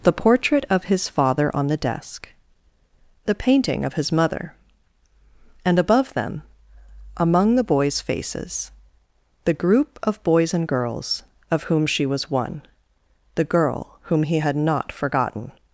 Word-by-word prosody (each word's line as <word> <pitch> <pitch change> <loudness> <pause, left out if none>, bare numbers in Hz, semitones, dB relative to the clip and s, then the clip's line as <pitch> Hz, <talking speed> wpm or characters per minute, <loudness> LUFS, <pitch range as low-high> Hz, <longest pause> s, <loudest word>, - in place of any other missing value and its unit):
The 175 -3 +3
portrait 255 +5 +4
of 190 -1 +1
his 190 -1 +1
father 140 +1 +1
on 145 -1 0
the 155 +1 0
desk, - - -6 1.0
the 210 - +2
painting 260 +4 +2
of - - -4
his 155 0 -2
mother, 160 0 0 1.1
and 180 0 +3
above 220 +9 +3
them, 160 - -4 0.8
among 180 +7 +4
the 255 - +4
boys' 145 -7 +1
faces, - - -4 0.7
the 170 - +3
group 230 - +2
of 215 0 -3
boys 165 0 +3
and 165 -1 -1
girls 125 -5 -2 0.3
of 165 -1 0
whom 155 -2 +2
she 150 -1 +1
was 135 +1 -3
one, 140 +4 -3 0.7
the 165 - +2
girl 160 -2 -1
whom 160 -3 +1
he 160 +1 0
had 145 -2 0
not 150 -2 0
forgotten. - - -3
165 Hz, 145 wpm, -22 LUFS, 150-190 Hz, 1.1 s, portrait